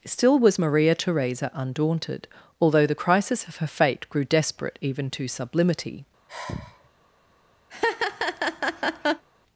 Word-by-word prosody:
Still 260 +4 +4
was 215 -6 +5
Maria 155 -1 +4
Theresa 140 -8 -2
undaunted, 135 - -3 0.4
although 155 -2 +6
the 150 0 -1
crisis 195 +7 +1
of 165 - -14
her 160 - -3
fate 150 - +1
grew 145 -2 -1
desperate 155 +1 0
even 135 0 -3
to 135 -1 -5
sublimity. 145 +4 -2
155 Hz, 100 wpm, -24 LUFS, 140-170 Hz, 0.4 s, although